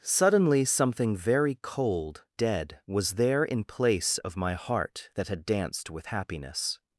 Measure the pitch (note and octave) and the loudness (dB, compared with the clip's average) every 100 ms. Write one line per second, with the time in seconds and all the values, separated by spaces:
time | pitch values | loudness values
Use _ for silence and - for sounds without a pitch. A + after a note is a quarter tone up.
0 | - - F#3+ G3+ E3+ C#3 C3 - C3 A#2 | -2 4 6 6 6 4 2 2 2 2
1 | A#2 G2 F2+ C3 D3 C3 - - B2+ F2 | 0 0 2 2 2 -2 -8 -2 0 0
2 | D#2 D2+ _ - A2+ F#2+ D2+ - - G2 | -4 -10 _ -2 0 0 -4 -12 -4 -2
3 | F#2+ F#2+ A#2+ C#3 D#3 A#2+ G#2 - B2 F#2+ | 0 2 2 2 0 -2 -4 0 2 2
4 | - - F#2 F#2+ F2+ F2+ - A#2 - - | 0 -4 -6 -4 -2 -4 -2 -2 -2 -8
5 | - - F#2+ F#2 E2 G#2 E2+ - - D#2+ | -10 -6 -6 -6 -2 -2 -2 -6 -10 -12
6 | - G#2+ F#2 D#2+ C2+ - - - _ | -6 -6 -6 -8 -8 -6 -6 -8 _